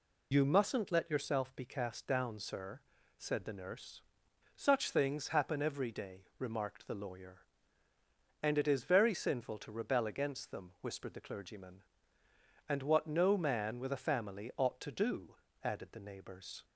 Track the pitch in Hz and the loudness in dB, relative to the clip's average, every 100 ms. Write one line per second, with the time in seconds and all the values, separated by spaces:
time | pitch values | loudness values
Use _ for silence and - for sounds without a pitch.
0 | _ _ _ 139 139 175 202 254 202 170 | _ _ _ 4 8 6 4 0 2 0
1 | - 151 - 139 131 - 123 - 120 - | 2 -2 2 0 0 -6 -6 -2 -2 -4
2 | - 131 123 107 - 101 95 123 _ _ | 0 0 0 -4 -6 -6 -6 -10 _ _
3 | _ _ - 117 104 101 92 117 - - | _ _ -4 -4 -2 -6 -8 -8 -12 -18
4 | _ _ _ _ _ - - 277 - 160 | _ _ _ _ _ -2 2 2 4 2
5 | 139 147 - 160 - 147 147 143 123 113 | 2 0 0 0 2 0 0 0 -4 -4
6 | 98 92 - _ 123 113 104 - - 107 | -8 -12 -20 _ -4 -2 -4 -6 -8 -6
7 | 101 92 92 92 _ _ _ _ _ _ | -6 -10 -14 -18 _ _ _ _ _ _
8 | _ _ _ _ 151 151 147 139 - 185 | _ _ _ _ 2 2 4 2 6 6
9 | 226 185 185 127 - 107 - 110 110 131 | 6 2 0 -2 -4 -8 -6 -8 0 2
10 | 110 101 143 135 - 110 90 _ 123 - | 2 -2 -2 -4 -8 -10 -10 _ -8 -6
11 | 120 - - 107 98 104 92 92 _ _ | -8 -10 -8 -8 -8 -12 -14 -16 _ _
12 | _ _ _ _ _ _ - 139 135 156 | _ _ _ _ _ _ -2 -2 4 4
13 | 156 156 185 202 156 117 107 120 127 135 | 4 2 4 4 2 0 0 -4 -4 -2
14 | - 131 104 98 107 - 131 - 151 123 | 0 0 -2 -8 -8 0 0 0 -10 -2
15 | 233 139 87 - _ _ 123 104 98 113 | 0 -2 -8 -20 _ _ -4 -4 -8 -10
16 | 101 98 92 92 - - _ | -10 -12 -12 -12 -12 -14 _